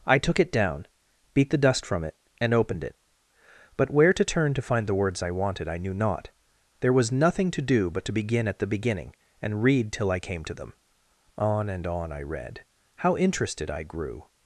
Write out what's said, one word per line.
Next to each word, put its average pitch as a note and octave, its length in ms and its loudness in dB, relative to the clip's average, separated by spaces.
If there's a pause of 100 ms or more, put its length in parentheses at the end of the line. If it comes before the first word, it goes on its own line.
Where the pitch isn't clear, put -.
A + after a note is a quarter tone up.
I F2+ 120 4
took - 220 2
it - 120 2
down, F2+ 360 0 (460)
beat C#3 180 4
the D#3 80 2
dust C3+ 260 2
from F2 180 -2
it, D#2 120 -8 (240)
and A#2 140 2
opened G#2+ 300 2
it. - 120 -8 (800)
But C3+ 140 2
where D3+ 220 6
to G3 120 2
turn D3+ 300 0
to B2+ 60 -2
find A2+ 260 -2
the G#2 80 0
words F#2+ 260 0
I F2 100 -4
wanted F#2 360 -4
I E2+ 100 -6
knew F#2 160 -6
not. G2+ 380 -2 (480)
There B2+ 140 2
was B2 180 4
nothing E3+ 400 2
to - 100 -4
do A#2+ 300 2
but - 140 -6
to - 60 -4
begin A2+ 360 0
at G2 120 -4
the G2+ 80 0
beginning, G2+ 480 -4 (260)
and G#2+ 220 -2
read A#2+ 280 4
till G2 180 -2
I F#2 100 0
came E2+ 260 -8
to - 80 -8
them. B1 200 -12 (640)
On G#2+ 320 -2
and F#2 160 -6
on E2+ 260 -4
I D2 100 -8
read. C#2+ 440 -10 (320)
How F3+ 180 2
interested C#3+ 540 -2
I D#2 140 -6
grew! D2 420 -8 (200)